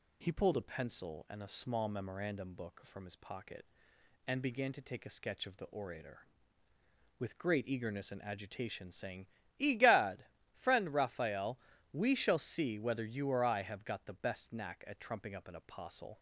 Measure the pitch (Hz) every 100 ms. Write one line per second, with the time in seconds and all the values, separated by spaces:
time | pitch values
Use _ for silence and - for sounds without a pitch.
0 | _ _ 175 160 196 127 - - 123 -
1 | 87 78 - 104 101 - - 117 110 104
2 | 98 95 104 101 92 90 87 - - -
3 | 92 - - 95 - - - _ _ _
4 | _ _ - 131 131 120 135 139 - 120
5 | - - 113 98 101 95 - 104 98 80
6 | 73 - - _ _ _ _ _ _ _
7 | _ _ 120 - 175 156 120 135 117 101
8 | 98 101 104 104 101 - 117 - 92 -
9 | 98 92 98 _ _ _ 294 226 247 180
10 | 101 90 - _ _ - - 254 180 143
11 | 127 - 117 98 101 135 - - _ 139
12 | 233 269 - 165 - - 139 107 117 113
13 | 110 127 139 127 123 104 98 101 - 101
14 | - 95 123 110 - 113 95 90 - 104
15 | - 110 107 98 - 85 - - 87 -
16 | 104 107